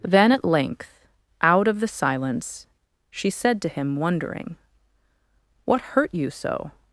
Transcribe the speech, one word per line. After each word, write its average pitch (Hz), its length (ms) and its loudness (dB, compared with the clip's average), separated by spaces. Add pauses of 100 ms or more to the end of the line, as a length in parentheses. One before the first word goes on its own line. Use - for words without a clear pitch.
Then 196 300 6
at 262 160 2
length, - 600 -2 (340)
out 185 260 4
of 208 120 0
the 220 80 -2
silence, 135 800 -4 (440)
she - 180 -2
said 233 320 -2
to 165 80 -4
him, 139 280 -4
wondering: 165 580 -4 (1080)
"What 247 160 0
hurt - 320 0
you 147 160 -2
so?" - 420 -6 (220)